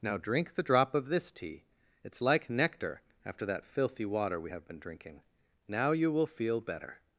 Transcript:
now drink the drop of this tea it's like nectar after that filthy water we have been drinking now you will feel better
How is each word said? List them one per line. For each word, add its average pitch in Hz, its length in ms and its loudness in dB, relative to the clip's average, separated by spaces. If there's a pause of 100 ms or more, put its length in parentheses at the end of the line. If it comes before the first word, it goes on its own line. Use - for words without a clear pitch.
now 104 160 -2
drink 139 380 0
the 180 80 0
drop 131 320 6
of 135 120 2
this 165 240 -2
tea - 340 -10 (380)
it's - 180 -10
like 139 280 4
nectar 117 520 0 (220)
after 98 220 -6
that 95 200 -2
filthy 123 400 0
water 101 340 0
we 82 100 -6
have 82 160 -10
been 82 140 -14
drinking 78 420 -14 (460)
now 120 240 0
you 160 200 2
will 156 140 4
feel 113 360 -2
better 78 400 -8 (160)